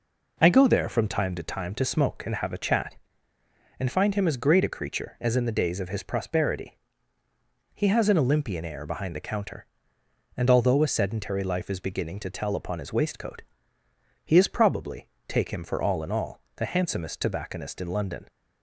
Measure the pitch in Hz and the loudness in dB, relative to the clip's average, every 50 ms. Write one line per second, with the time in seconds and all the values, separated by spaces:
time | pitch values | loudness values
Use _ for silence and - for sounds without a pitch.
0 | _ _ _ _ _ _ _ _ 156 180 175 262 277 220 120 87 78 - - 117 | _ _ _ _ _ _ _ _ 6 8 8 8 8 8 6 4 2 2 0 0
1 | 110 107 - - 98 92 90 87 80 - - 98 90 90 101 - 131 - - - | 0 2 0 0 0 0 -2 -4 -6 -6 -6 -6 -6 -6 -2 -2 -2 -2 2 0
2 | - 95 - - - 113 110 - - 92 92 87 - - 135 104 - - - - | 0 0 -2 -6 -6 -6 -4 -4 -4 -6 -6 -6 -2 0 0 0 0 -6 -12 -20
3 | _ _ _ _ _ _ _ _ _ _ _ _ _ _ _ _ 131 123 - 180 | _ _ _ _ _ _ _ _ _ _ _ _ _ _ _ _ -4 -2 2 2
4 | 196 208 190 208 190 170 139 120 - 135 170 190 - 92 - - 76 73 - - | 2 2 2 2 0 0 0 0 2 4 4 4 2 0 -4 -6 -8 -6 -6 -8
5 | - - - _ - 117 113 127 120 120 110 110 92 85 87 95 92 90 98 95 | -8 -8 -10 _ -2 0 0 0 0 0 0 0 0 0 0 -4 -4 -4 -4 -6
6 | - - - 113 - - - 160 151 113 78 73 - - _ _ _ _ _ _ | -4 -4 -4 -4 -4 -2 0 0 0 0 -2 -4 -6 -14 _ _ _ _ _ _
7 | _ _ _ _ _ _ _ _ _ _ _ _ _ _ _ - 208 196 202 233 | _ _ _ _ _ _ _ _ _ _ _ _ _ _ _ 0 2 2 4 4
8 | 214 202 202 170 131 123 147 151 147 - 92 80 85 82 76 69 76 78 82 - | 4 4 4 4 4 4 2 2 0 -2 -4 -4 -4 -6 -6 -8 -6 -6 -4 -4
9 | 98 92 80 76 - - 107 104 98 - - - - _ _ _ _ _ _ _ | -4 -6 -6 -6 -6 -4 -4 -4 -4 -6 -12 -14 -16 _ _ _ _ _ _ _
10 | _ _ _ _ _ _ _ - 120 123 123 123 113 127 131 143 151 143 - - | _ _ _ _ _ _ _ 0 4 6 6 6 6 4 4 4 2 2 2 0
11 | 104 95 110 110 - - 98 98 95 92 90 92 90 - 98 92 - 98 92 95 | 0 0 0 -4 -4 -2 -2 -2 0 0 -2 -2 -2 -4 -6 -4 -4 -4 -4 -4
12 | 85 80 90 101 - 95 - - 107 104 101 90 - - 90 85 73 - - 113 | -6 -4 -6 -6 -8 -8 -6 -4 -4 -2 -2 -2 -2 -4 -6 -6 -6 -2 0 0
13 | 151 160 - - - - - - - _ _ _ _ _ _ _ _ _ _ _ | 0 0 -4 -10 -10 -12 -10 -12 -20 _ _ _ _ _ _ _ _ _ _ _
14 | _ _ _ _ _ - 156 175 190 - - - 226 190 123 80 - 73 67 65 | _ _ _ _ _ 4 6 6 6 4 2 2 2 2 2 0 -6 -6 -10 -10
15 | - _ _ _ _ - - 123 101 - - 90 85 - - - - 101 95 82 | -12 _ _ _ _ -2 -2 -2 0 0 -4 -8 -4 -4 -2 0 0 0 0 0
16 | 78 80 104 113 87 - - _ _ _ _ - 110 - - 185 180 - - 95 | -2 -2 -2 -4 -4 -6 -10 _ _ _ _ -8 -8 -2 -2 -2 -2 0 -2 -4
17 | 82 78 - _ - 110 95 82 71 - - 85 76 - - - 90 87 90 104 | -6 -6 -6 _ -4 -2 -2 -4 -6 -8 -10 -10 -10 -10 -8 -8 -6 -4 -2 -2
18 | 104 95 - 60 - - _ _ _ _ _ _ | -2 -4 -6 -10 -14 -18 _ _ _ _ _ _